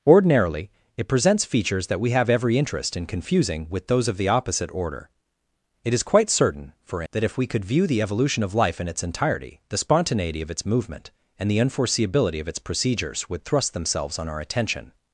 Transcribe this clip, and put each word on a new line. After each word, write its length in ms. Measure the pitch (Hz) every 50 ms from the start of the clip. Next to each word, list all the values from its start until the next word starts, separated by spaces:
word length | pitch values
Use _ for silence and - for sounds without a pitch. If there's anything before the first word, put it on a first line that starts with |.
| _
Ordinarily, 640 | 143 165 202 190 175 151 120 95 85 76 76 98 - _ _ _ _ _
it 100 | - 113
presents 380 | - 135 127 113 185 214 208 -
features 400 | - - 120 95 - 101 95 92
that 140 | - 98 90
we 100 | 113 120
have 180 | 120 127 123
every 300 | 110 117 120 123 120 117
interest 400 | 131 147 - - 71 65 - -
in 80 | 90 85
confusing 640 | - - 90 - - 180 185 139 92 82 78 80 78
with 180 | 92 92 -
those 200 | - 123 127 117
of 100 | 120 101
the 120 | 95 98 92
opposite 440 | 110 127 - - - - - 78 -
order. 380 | 92 90 80 71 58 - _ _ _ _ _ _ _ _ _ _ _ _ _ _ _ _
It 80 | 120 120
is 80 | 113
quite 300 | - - - 208 226 -
certain, 420 | - - 147 101 73 73 71 69 _ _ _
for 200 | - - 87 82 -
that 120 | - 110 110
if 140 | 101 -
we 80 | - 127
could 180 | 117 - 113 95
view 220 | 92 123 165 196
the 160 | 170 135 104
evolution 420 | 107 98 104 107 135 143 - 120 107
of 100 | 92 95
life 280 | 113 110 90 82 -
in 60 | 90
its 140 | 85 82 -
entirety, 600 | - 82 82 - 147 156 107 73 65 60 - _ _ _
the 80 | -
spontaneity 640 | - - - 151 165 175 - 135 104 87 82 78 80
of 80 | 80 78
its 160 | 87 - -
movement 440 | 98 113 123 104 - 78 69 _ - _ _ _ _ _
and 120 | - 98 104
the 80 | 104
unforeseeability 840 | 107 120 139 - - 127 110 - - 110 98 90 143 123 87 80 78
of 80 | 76 82
its 80 | -
procedures 720 | - _ - 87 - - 131 123 87 82 73 57 - - -
would 160 | 90 82 _
thrust 260 | - 147 139 - -
themselves 460 | - 90 82 - - 82 73 73 -
on 100 | - 80
our 140 | 80 78 76
attention. 500 | 76 _ - 120 113 76 - 69 55 67 _ _ _ _